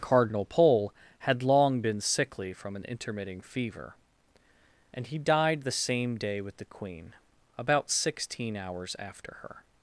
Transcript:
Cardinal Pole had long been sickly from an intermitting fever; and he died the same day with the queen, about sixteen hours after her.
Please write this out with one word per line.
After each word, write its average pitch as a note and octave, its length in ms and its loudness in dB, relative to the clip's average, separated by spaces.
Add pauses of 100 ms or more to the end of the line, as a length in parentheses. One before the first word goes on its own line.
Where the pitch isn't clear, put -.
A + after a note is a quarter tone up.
Cardinal A2 440 4
Pole A#2+ 460 6 (280)
had B2+ 240 0
long C3+ 380 6
been A2 220 0
sickly - 520 -2
from G2 220 -10
an G2+ 140 -10
intermitting G2+ 540 -8
fever; G#2 540 -8 (960)
and B2 100 -6
he C#3+ 140 -8
died D#3 460 4
the C3 60 -2
same B2 460 0
day G2+ 240 -2
with G2 160 -10
the G2 80 -12
queen, F2+ 480 -12 (440)
about C#3 340 0
sixteen - 680 -4
hours F2+ 420 -8
after - 440 -14
her. - 140 -14 (260)